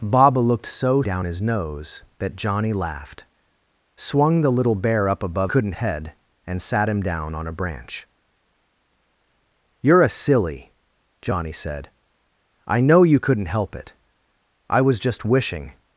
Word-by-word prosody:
Baba 130 +5 +5
looked 120 -2 0
so 130 +1 0
down 95 -7 -3
his 90 +2 -6
nose 80 -10 -5
that 95 0 -6
Johnny 105 +2 -2
laughed, 80 -7 -8 0.7
swung 155 +3 +2
the 140 -3 +3
little 120 -3 +1
bear 105 0 0
up 100 +1 -2
above 95 +1 -3
couldn't 105 -7 0
head 80 -7 -6 0.3
and 90 0 -7
sat 105 +4 +1
him 105 -2 -2
down 80 -4 -5
on 80 +1 -8
a 80 - -8
branch. 80 -9 -9 1.7
"You're 170 +7 +6
a - - +5
silly," 85 - +1 0.5
Johnny 80 -3 -4
said. 75 -4 -7 0.8
"I 120 - 0
know 160 +8 +7
you 150 -6 +5
couldn't 125 -9 0
help 100 +4 -4
it. - - -16 0.7
I 130 - +3
was 135 -3 +3
just 120 0 -3
wishing." 105 - -1
105 Hz, 145 wpm, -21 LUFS, 85-125 Hz, 1.7 s, know